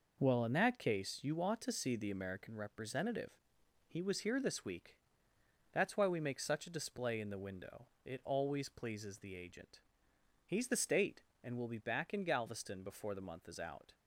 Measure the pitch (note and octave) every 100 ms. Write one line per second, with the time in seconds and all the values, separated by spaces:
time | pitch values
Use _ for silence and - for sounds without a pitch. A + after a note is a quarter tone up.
0 | _ _ C3+ A#2+ A#2 C#3+ A#3+ - C3 G2+
1 | F#2+ - C3+ D#3+ F3+ A#3 - - C3+ A#2
2 | G#2 G2 F#2 F#2+ - A2 G#2 - A2 C3
3 | G#3+ A3 - - _ _ _ _ _ D#3+
4 | F#3+ F#3 G3+ C4 B3 - G#2+ E2+ - -
5 | _ _ _ _ _ _ _ - F#3 -
6 | G3 F3 D3 C3 - D3+ - E3 - -
7 | B2 A2+ G#2 G2 G2 F#2 - - B2 _
8 | - C3 - C#3 C#3 C#3+ C#3 - A#2+ G#2+
9 | G#2+ F#2+ G2+ F2+ F2+ - F#2+ - _ _
10 | _ _ _ _ _ G3+ B3+ A#3 - D#3
11 | G#3 - _ _ A#2+ A#2+ A#2+ A2+ A2+ B2
12 | E3+ G#3 F3 C3+ A2+ A2+ - F#2+ G2 -
13 | G#2 G2 F#2+ E2+ - E2+ E2 C2+ - _